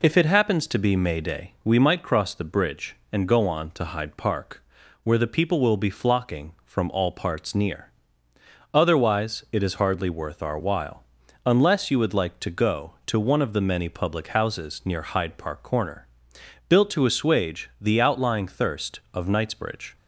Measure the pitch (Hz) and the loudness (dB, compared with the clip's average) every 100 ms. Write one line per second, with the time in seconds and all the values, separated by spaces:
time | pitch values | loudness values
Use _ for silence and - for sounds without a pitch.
0 | 165 180 156 202 208 175 - 110 101 95 | 4 4 4 2 2 -2 0 0 2 2
1 | 90 82 80 73 90 _ 110 117 143 175 | 0 -2 -4 -8 -10 _ 0 4 4 2
2 | - 117 95 - 80 101 85 71 - - | 0 0 0 -6 -4 0 -2 -4 -12 -14
3 | _ 104 95 117 98 78 80 - 82 78 | _ -4 2 2 2 -2 -6 -8 -8 -6
4 | 76 - 104 78 - - _ _ - _ | -8 -4 -4 -4 -8 -20 _ _ -20 _
5 | 113 113 117 - 165 165 123 104 101 - | 0 2 2 0 0 2 2 2 -2 0
6 | 123 123 - 78 78 - _ - 87 95 | 0 0 -2 -12 -12 -18 _ -4 -2 -2
7 | 92 - 92 80 - 101 101 73 - _ | -4 -2 -6 -6 -4 -2 -2 -4 -14 _
8 | _ _ _ _ _ - _ 147 170 160 | _ _ _ _ _ -20 _ 2 4 4
9 | 117 104 110 - - 107 98 - 98 92 | 4 2 -2 -8 -4 -2 -2 0 0 0
10 | 92 80 78 - 78 76 90 95 76 - | -2 -4 -8 -6 -6 -4 -2 -4 -4 -12
11 | _ _ _ _ 127 123 160 202 - 131 | _ _ _ _ 2 4 4 2 0 0
12 | 107 101 87 - - 85 117 78 80 _ | 2 0 -2 -4 -8 0 0 0 -8 _
13 | - 110 107 151 131 104 95 90 85 - | -2 0 2 2 2 0 0 0 -2 -4
14 | 87 82 - 113 110 104 78 - 95 85 | -4 -4 -2 0 0 -2 -10 -8 -4 -4
15 | - 92 85 - 78 76 - 123 87 76 | -2 -2 -4 -6 -10 -10 -2 -2 -2 -8
16 | - _ _ - - - _ 180 202 - | -20 _ _ -20 -20 -20 _ 4 4 2
17 | 127 - 151 147 82 82 - _ 104 110 | 0 2 2 2 0 -8 -16 _ 0 2
18 | 127 127 127 110 95 - 110 73 - - | 2 2 -2 -2 -4 -4 -4 -4 -10 -14
19 | _ 92 87 107 110 - 78 - - - | _ -6 0 0 0 -6 -10 -10 -16 -18